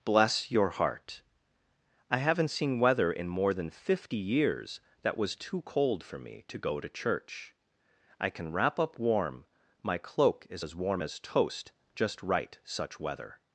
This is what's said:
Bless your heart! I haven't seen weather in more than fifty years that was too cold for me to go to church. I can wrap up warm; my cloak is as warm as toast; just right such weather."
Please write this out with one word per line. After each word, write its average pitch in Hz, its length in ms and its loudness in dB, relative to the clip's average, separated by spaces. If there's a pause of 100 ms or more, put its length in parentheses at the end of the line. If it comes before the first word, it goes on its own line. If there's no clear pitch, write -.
Bless 110 460 4
your 98 220 4
heart! - 500 -2 (880)
I 127 80 2
haven't 160 300 2
seen 135 320 -2
weather 120 320 6
in 87 160 -4
more 95 260 2
than 87 160 -4
fifty - 480 -2
years 98 640 0 (220)
that - 140 0
was 104 180 0
too - 260 -6
cold 127 420 0
for - 140 -12
me 62 300 -14
to - 100 -12
go 76 220 -4
to 71 100 -8
church. - 640 -6 (640)
I 101 120 -2
can 80 200 -8
wrap 104 280 0
up 160 180 -2
warm; 101 480 0 (380)
my 90 160 -2
cloak - 500 2
is 87 160 -8
as 78 120 -8
warm 90 280 0
as - 200 -4
toast; - 520 0 (220)
just - 280 -2
right 90 420 -2
such - 360 -8
weather." 67 400 -6 (160)